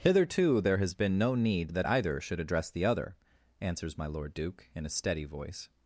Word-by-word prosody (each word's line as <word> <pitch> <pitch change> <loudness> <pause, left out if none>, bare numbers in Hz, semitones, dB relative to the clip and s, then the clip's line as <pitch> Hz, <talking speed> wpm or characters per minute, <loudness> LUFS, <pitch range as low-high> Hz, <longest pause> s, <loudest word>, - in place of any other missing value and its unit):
"Hitherto 180 - +5
there 95 -2 +4
has 95 -2 0
been 95 -1 +2
no 125 +4 +3
need 100 -9 +1
that 90 +2 -1
either - - +1
should 90 - -5
address 80 0 -1
the - - -3
other," - - 0 0.4
answers 80 -4 -4
my 80 - -5
lord 75 -1 -7
Duke 85 +4 -7
in 80 -1 -7
a 75 - -7
steady 80 0 -1
voice. 75 0 -10
90 Hz, 205 wpm, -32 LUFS, 80-105 Hz, 0.4 s, Hitherto